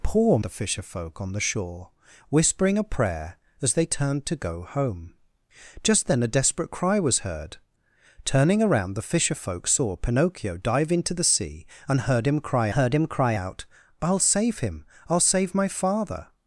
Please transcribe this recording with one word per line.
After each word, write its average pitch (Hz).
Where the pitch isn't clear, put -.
"Poor 214
the 104
fisher -
folk 85
on 95
the 104
shore, 87
whispering 190
a 214
prayer 85
as 127
they 165
turned 143
to 170
go 85
home. 92
Just -
then 135
a 120
desperate -
cry 196
was 147
heard. 78
Turning 165
around, 110
the -
fisher 165
folk -
saw 107
Pinocchio 123
dive 131
into 175
the 175
sea 78
and 135
heard 117
him 147
cry 117
heard 127
him 156
cry 123
out: 92
"I'll 185
save 214
him! 85
I'll 170
save 190
my 196
father!" 185